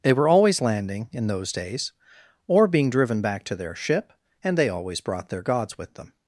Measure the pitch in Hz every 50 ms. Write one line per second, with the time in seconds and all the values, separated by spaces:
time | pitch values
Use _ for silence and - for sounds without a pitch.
0 | - 135 131 131 147 156 170 190 214 208 190 - 127 117 107 104 101 95 98 101
1 | 113 - - 131 113 104 101 95 95 - - 90 90 90 110 131 - - _ _
2 | _ _ - - - _ _ _ _ - 180 202 220 196 170 151 139 131 117 131
3 | 135 117 117 107 104 104 101 98 _ - 101 90 90 82 82 - - - 151 196
4 | - _ _ _ _ _ _ _ - 190 180 165 147 117 90 87 90 92 87 -
5 | _ - 95 90 87 _ - 92 92 - 127 123 110 - - - 87 - _ -
6 | 80 _ _ _ _